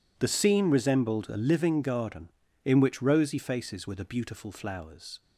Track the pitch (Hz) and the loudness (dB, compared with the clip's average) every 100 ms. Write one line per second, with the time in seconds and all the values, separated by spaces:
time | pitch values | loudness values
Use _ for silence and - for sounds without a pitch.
0 | _ _ 123 - 208 202 190 139 120 135 | _ _ -2 2 4 4 4 4 4 2
1 | 113 110 104 107 123 160 170 151 139 120 | 2 -2 -4 -4 0 2 2 0 -2 -4
2 | 110 82 85 _ _ _ - 131 135 - | -6 -10 -18 _ _ _ 4 6 6 2
3 | 127 156 147 139 - 127 - 95 - 98 | 2 2 2 -2 -4 -6 -6 -10 -8 -8
4 | 90 120 117 110 107 - 104 92 80 78 | -6 -6 -6 -10 -12 -10 -8 -8 -12 -16
5 | - - _ | -18 -18 _